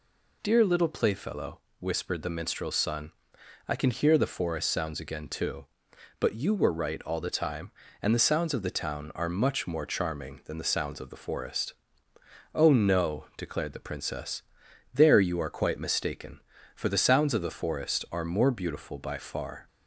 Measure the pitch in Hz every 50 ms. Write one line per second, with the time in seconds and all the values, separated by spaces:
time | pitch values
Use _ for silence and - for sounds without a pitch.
0 | _ _ _ _ _ _ _ _ - 202 220 240 220 185 175 175 175 156 - -
1 | - 107 98 - - - 73 73 71 73 87 _ _ _ _ _ 87 92 90 -
2 | - - 90 82 82 90 85 82 82 - - - 85 80 73 - - 85 78 76
3 | 76 73 _ _ _ _ _ - - - - - _ - - - - 127 113 -
4 | - 151 160 147 110 - - - 90 85 82 80 - - - 90 80 78 76 -
5 | 80 - 80 76 76 - - - 90 78 69 76 - _ _ _ _ _ - -
6 | - - _ _ - 92 - 113 131 190 214 196 143 98 82 82 80 76 78 -
7 | - 71 82 82 80 87 - - 87 80 78 78 85 101 _ - - - - _
8 | - 107 117 120 - - 156 160 170 156 139 117 90 110 - - - 78 76 76
9 | 73 76 - - 87 85 87 95 117 139 135 - - - 82 78 73 - - -
10 | 90 82 78 71 69 67 69 73 _ - 78 80 78 - - - 76 73 76 -
11 | 67 67 - - - - 80 67 64 64 - - - - - _ _ _ _ _
12 | _ _ _ - _ - - - - _ - - 156 160 143 120 104 98 95 92
13 | 87 80 76 76 - - _ - 90 - - 95 78 76 71 - _ - 76 71
14 | - - - 64 - - - - _ _ _ _ - - - - _ _ - 127
15 | 151 156 131 107 95 87 87 85 80 76 - - 101 87 73 64 78 82 - -
16 | - 85 71 - - - - - - _ _ - - - _ - - 98 92 95
17 | - - 127 143 156 147 120 98 85 82 - - - 82 78 69 67 - - -
18 | - _ - 87 82 82 87 101 120 139 123 101 92 82 73 - - - 76 71
19 | - 71 71 69 - - - 78 71 71 71 - - _ _ _ _